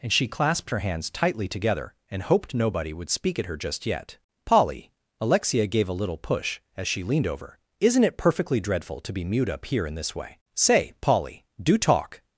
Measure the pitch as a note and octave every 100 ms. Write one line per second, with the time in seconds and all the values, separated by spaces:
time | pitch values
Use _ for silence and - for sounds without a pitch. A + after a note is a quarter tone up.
0 | A#2 - A#2+ - D3+ E3+ - A2 G2 E2
1 | - - F3 A2 F#2+ G2 A2 E2+ A#1+ _
2 | _ G2 - F#3 - B2 A2+ F2 D#2+ D#2+
3 | F2 - F#2+ F2 F2 D#2 D2+ - A2+ D#2
4 | - - _ _ - A3+ A#2 - - _
5 | _ _ A#2 - - B2+ G#2 A2 F#2 F2+
6 | G2+ D#2+ - G#2 - - _ - F#2 G2
7 | F#2 D3+ G2 C#2+ B1+ _ _ _ A3 B3
8 | G#3+ - E3+ - E3+ A2 F#2 F2+ - C#2
9 | - F#2+ F2 A2+ A#2 D2 - B2 D#2 D#2+
10 | D#2 D#2+ - - _ - - B3 - -
11 | - A2 C#2 - _ - F#2+ A3 - F#2+
12 | - - _